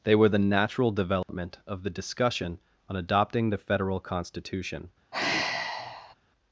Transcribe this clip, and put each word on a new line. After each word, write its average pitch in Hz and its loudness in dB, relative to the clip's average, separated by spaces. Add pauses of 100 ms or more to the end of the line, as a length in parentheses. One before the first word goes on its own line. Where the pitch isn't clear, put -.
They 107 6
were 107 8
the 101 4
natural 101 2
development 92 -2
of 92 -8
the 98 -2
discussion 92 -4 (300)
on 95 -6
adopting 104 2
the 101 0
Federal 95 0
Constitution. 87 -8 (1600)